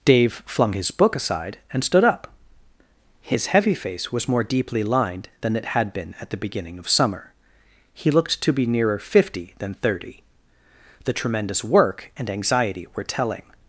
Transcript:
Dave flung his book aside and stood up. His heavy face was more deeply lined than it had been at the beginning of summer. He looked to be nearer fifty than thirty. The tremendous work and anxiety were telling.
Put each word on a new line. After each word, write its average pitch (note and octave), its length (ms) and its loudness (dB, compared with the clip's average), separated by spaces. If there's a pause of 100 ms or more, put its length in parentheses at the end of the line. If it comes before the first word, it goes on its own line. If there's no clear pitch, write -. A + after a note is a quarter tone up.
Dave A#2+ 420 6
flung A2 280 0
his F#2+ 180 -4
book G#3+ 240 2
aside F#2 440 -6 (120)
and C3 120 -2
stood F#3 200 4
up. - 240 0 (920)
His - 260 -2
heavy G3+ 280 4
face - 360 -8
was A#2+ 160 -2
more B2 160 2
deeply A#2+ 400 -2
lined G#2 460 0 (120)
than A2 140 0
it A2 100 -4
had A2+ 280 -2
been F2+ 260 -8
at - 120 -12
the G#2 60 -6
beginning F#2+ 420 -8
of F2+ 100 -12
summer. G#2+ 440 0 (600)
He - 160 0
looked E3 320 2
to - 100 2
be C3 140 0
nearer A2+ 320 2
fifty F#2 600 0
than G2 160 -6
thirty. - 480 -4 (800)
The B2 100 -2
tremendous G#2+ 500 -2
work A#2+ 540 2
and A#2 120 -4
anxiety G2+ 640 -2
were G2+ 100 -6
telling. A#2 380 -4 (280)